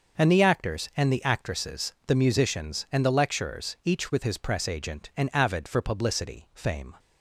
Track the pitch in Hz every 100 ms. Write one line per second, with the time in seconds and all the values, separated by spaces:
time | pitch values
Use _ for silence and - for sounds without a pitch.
0 | _ - 160 185 196 180 95 78 - -
1 | 139 127 139 120 - 90 - 69 - _
2 | - 131 131 120 127 - 76 - - 139
3 | 131 135 143 - 78 - - - 170 180
4 | - 139 117 98 - 101 - 80 82 73
5 | - - 165 143 123 90 73 127 - 104
6 | 110 - 71 58 _ - - 76 64 -
7 | _ _